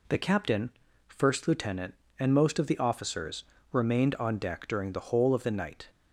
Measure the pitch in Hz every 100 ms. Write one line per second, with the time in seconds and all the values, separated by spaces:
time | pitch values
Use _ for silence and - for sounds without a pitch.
0 | _ 156 - 202 - 104 117 _ _ _
1 | _ - 135 127 - 160 107 92 92 -
2 | _ - 131 139 151 - 143 160 120 -
3 | - - 80 - - _ _ 131 117 120
4 | 135 - 113 107 92 82 - 107 98 95
5 | - 120 131 127 120 104 80 - - _
6 | _